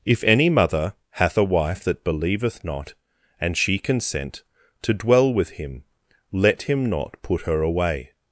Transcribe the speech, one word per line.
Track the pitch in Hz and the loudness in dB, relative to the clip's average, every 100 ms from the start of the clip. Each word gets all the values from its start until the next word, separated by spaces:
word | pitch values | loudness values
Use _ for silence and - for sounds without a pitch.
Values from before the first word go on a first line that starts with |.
If | - 117 | 0 0
any | - 113 165 | 4 4 4
mother | 147 87 78 85 - _ | 4 2 0 -4 -8 _
hath | - 87 - | -2 0 2
a | |
wife | 98 87 78 85 | 2 2 0 -2
that | - - | -4 -2
believeth | - 78 85 104 120 - | -2 -2 -2 -2 -4 -6
not | 85 71 - - _ _ _ _ | -8 -8 -10 -20 _ _ _ _
and | 87 - | -4 -2
she | - 98 | -2 -2
consent | - 127 - 73 69 - _ _ _ _ | 0 -2 -2 -6 -8 -12 _ _ _ _
to | - | -4
dwell | 104 113 123 135 | -2 4 4 4
with | 117 90 | 2 -2
him: | - 73 65 - _ _ _ _ | -6 -10 -10 -18 _ _ _ _
let | 95 101 - | 2 2 2
him | - 139 123 | -4 -2 -2
not | 80 65 - | -4 -6 -12
put | - 87 | -4 -4
her | - 78 | -2 -2
away. | 80 85 87 71 64 _ _ | 0 0 -2 -4 -10 _ _